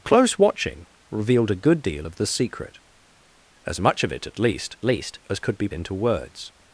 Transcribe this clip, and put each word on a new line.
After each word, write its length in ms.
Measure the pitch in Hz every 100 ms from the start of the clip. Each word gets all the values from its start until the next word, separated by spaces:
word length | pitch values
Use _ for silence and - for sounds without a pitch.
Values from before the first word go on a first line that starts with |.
Close 340 | - 220 254 -
watching 500 | 202 - - - - _ _
revealed 400 | 107 107 123 107
a 40 |
good 260 | 92 147 165
deal 260 | 98 73 80
of 100 | 87
the 100 | 107
secret; 520 | - 120 - - - _ _ _ _ _ _ _ _ -
as 140 | 82
much 220 | 107 -
of 100 | 95
it 140 | 65 -
at 140 | -
least 360 | 117 76 - -
least 340 | 113 98 - - -
as 100 | 98
could 200 | - 107
be 100 | 104
into 200 | 85 87
words. 600 | 95 117 92 62 - - _ _